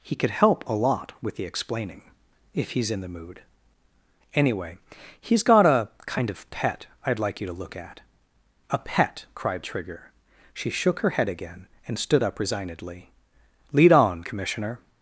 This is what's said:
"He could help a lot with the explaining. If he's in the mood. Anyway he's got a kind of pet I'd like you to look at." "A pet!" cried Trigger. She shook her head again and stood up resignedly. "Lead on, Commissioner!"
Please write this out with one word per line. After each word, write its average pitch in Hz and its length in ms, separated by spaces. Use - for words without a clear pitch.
"He - 140
could 123 160
help - 360
a 117 60
lot 110 480
with 110 140
the 95 100
explaining. 104 560
If - 180
he's 110 180
in 101 100
the 92 80
mood. 87 340
Anyway 98 440
he's 226 240
got 214 220
a 127 240
kind 120 240
of - 200
pet - 360
I'd 117 160
like 104 200
you 104 60
to 90 60
look 87 240
at." 85 240
"A - 80
pet!" - 560
cried 92 280
Trigger. 87 500
She - 160
shook - 300
her 208 100
head 117 180
again 87 400
and 113 120
stood - 240
up 104 180
resignedly. 90 720
"Lead 160 200
on, 98 320
Commissioner!" 104 580